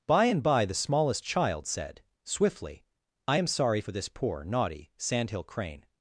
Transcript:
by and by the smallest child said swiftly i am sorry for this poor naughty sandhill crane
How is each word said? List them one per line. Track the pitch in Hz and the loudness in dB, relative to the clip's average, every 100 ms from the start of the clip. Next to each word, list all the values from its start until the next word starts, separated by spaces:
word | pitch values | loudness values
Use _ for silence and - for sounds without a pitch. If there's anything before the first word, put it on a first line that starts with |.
| - | 4
by | 170 | 4
and | 240 190 | 4 4
by | 151 131 | 4 4
the | 98 | 2
smallest | 95 - 143 151 110 | -2 0 2 2 0
child | - 185 135 78 - | -2 0 0 0 -4
said | - 73 - _ _ | -6 -8 -12 _ _
swiftly | - - 202 - 78 - _ _ _ _ - | -8 0 0 0 -12 -12 _ _ _ _ 0
i | |
am | 107 175 | 0 0
sorry | - 127 107 | 0 2 2
for | 104 | -2
this | 98 - | -6 -8
poor | - 123 76 | -4 -4 -4
naughty | 78 123 98 76 80 _ | -4 -2 -2 -4 -16 _
sandhill | - 120 117 104 | -4 -2 -2 -4
crane | - - 90 73 _ _ | -6 -6 -6 -8 _ _